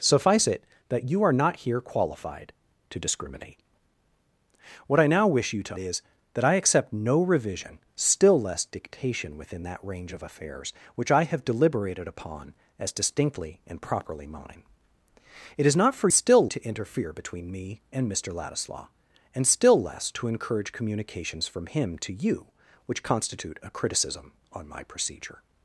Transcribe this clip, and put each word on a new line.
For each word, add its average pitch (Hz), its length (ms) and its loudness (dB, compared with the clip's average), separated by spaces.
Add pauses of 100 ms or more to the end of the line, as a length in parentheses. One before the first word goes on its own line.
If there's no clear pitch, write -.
Suffice 190 460 4
it, - 180 -2 (240)
that 120 180 -2
you 180 140 0
are 185 120 4
not 147 240 2
here 123 220 -2
qualified 80 720 -4 (360)
to - 100 -10
discriminate. - 600 -8 (1300)
What 143 120 4
I 156 60 8
now 180 220 6
wish 127 260 2
you 104 100 -2
to - 140 -8
is, 92 240 -6 (320)
that 120 100 0
I 151 100 6
accept 160 380 2
no 117 300 2
revision, 113 560 -2 (160)
still 190 480 6
less 90 220 -4
dictation 90 760 -8
within 87 280 -10
that 90 200 -10
range 90 300 -10
of - 100 -12
affairs 71 480 -12 (240)
which 123 160 0
I 147 140 6
have 156 180 -4
deliberated 110 640 0
upon 73 460 -12 (260)
as - 140 -6
distinctly 104 760 -2
and 85 140 -12
properly 80 440 -6
mine. 76 380 -16 (920)
It 143 80 2
is 143 100 6
not 226 180 4
for - 200 2
still 240 340 6
to - 180 -6
interfere 107 480 -6
between 87 380 -10
me 95 320 -10 (100)
and 131 160 -2
Mister 98 240 -6
Ladislaw, - 580 -10 (440)
and 131 140 0
still 240 340 6
less - 300 -8
to - 160 -6
encourage 110 440 -4
communications 104 760 -6
from 85 180 -10
him 92 320 -4
to - 160 -8
you 156 380 -4 (340)
which - 160 -6
constitute - 640 -4
a 98 80 -14
criticism 73 640 -4 (180)
on 80 160 -12
my 69 160 -14
procedure." - 580 -10 (220)